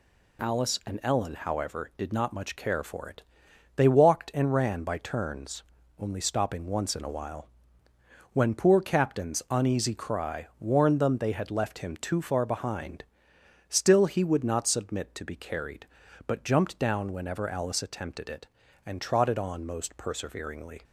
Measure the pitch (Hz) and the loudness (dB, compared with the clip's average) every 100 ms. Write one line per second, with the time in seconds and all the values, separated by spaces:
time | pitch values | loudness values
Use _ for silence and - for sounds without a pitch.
0 | _ _ _ - 113 117 127 - - - | _ _ _ -6 -2 0 0 -4 -6 -4
1 | 120 139 90 73 82 76 73 82 78 - | 0 0 0 -6 -4 -4 -4 -8 -10 -8
2 | 92 110 120 101 98 - 113 85 - - | -4 -2 -2 -4 -10 -6 -2 -2 -4 -10
3 | 73 - _ _ _ - _ - 131 131 | -12 -16 _ _ _ -20 _ 4 6 10
4 | 160 160 - 147 139 135 127 87 82 87 | 8 6 -2 -2 0 2 0 -2 -4 -6
5 | - 123 85 71 67 - _ _ _ - | -4 -4 -4 -6 -10 -14 _ _ _ -10
6 | 104 95 - 113 101 87 87 104 98 80 | -6 -4 -2 0 -2 -2 -4 -2 -2 -4
7 | 73 76 73 78 - _ _ _ _ _ | -6 -8 -8 -10 -14 _ _ _ _ _
8 | _ - - 135 117 110 180 190 185 160 | _ -20 -4 2 2 4 6 6 6 2
9 | 135 - 85 - - 127 131 127 113 107 | 2 -2 -4 -6 -2 2 2 2 0 -4
10 | - 104 78 80 - _ 110 139 151 147 | -4 -4 -2 -6 -10 _ 2 4 6 4
11 | 139 127 110 95 104 107 107 - 92 80 | 2 2 0 -2 -2 -2 -4 -6 -8 -8
12 | - 170 - 131 120 117 123 101 78 78 | -4 -4 0 0 0 -2 -4 -6 -8 -12
13 | - _ _ _ _ _ _ - - 196 | -18 _ _ _ _ _ _ 2 6 8
14 | 196 - 180 156 120 113 - 120 101 101 | 6 2 2 2 2 0 2 -2 -2 -6
15 | - - 82 85 - 87 73 78 - _ | -6 -10 -10 -10 -6 -6 -6 -12 -18 _
16 | - - - 113 - 135 185 - 120 104 | -20 -14 -6 -4 2 4 4 0 0 0
17 | 98 92 90 92 104 90 90 - - - | -2 -6 -6 -4 -4 -4 -4 -4 -6 -8
18 | 87 82 - 76 - _ _ _ - 95 | -8 -8 -10 -12 -16 _ _ _ -10 -10
19 | - 117 123 110 95 85 82 87 - - | 0 2 2 0 -4 -6 -6 -8 -8 -8
20 | 92 80 76 - 78 76 82 80 _ | -8 -8 -8 -10 -10 -12 -14 -16 _